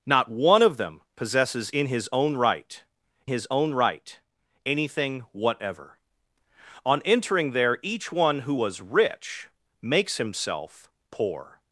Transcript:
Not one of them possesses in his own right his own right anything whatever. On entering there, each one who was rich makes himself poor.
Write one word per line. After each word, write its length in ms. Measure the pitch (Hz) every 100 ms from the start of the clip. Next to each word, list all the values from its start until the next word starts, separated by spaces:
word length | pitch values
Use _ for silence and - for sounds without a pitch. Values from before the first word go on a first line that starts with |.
Not 240 | - 135 117
one 320 | 113 151 214
of 160 | 226 131
them 240 | 90 78 _
possesses 540 | - 113 127 131 123 107
in 180 | 143 139
his 220 | 123 -
own 240 | 127 147
right 480 | 135 117 82 _ - _ _ _ _ -
his 220 | 123 -
own 240 | 135 156
right 460 | 131 117 85 - - _ _ _ _
anything 600 | 131 147 151 - 139 131 120
whatever. 680 | 101 113 113 101 78 71 _ _ _ _ _ _ _ - -
On 160 | 127 143
entering 460 | 165 233 - 185 147
there, 280 | 123 123 120
each 300 | 190 220 -
one 280 | 170 160 143
who 140 | 131
was 280 | 139 107 90
rich 680 | 95 156 220 - - - - _ _ _
makes 380 | 110 160 202 -
himself 720 | 113 95 - 80 78 - - _ _
poor. 500 | - 104 73 71 - _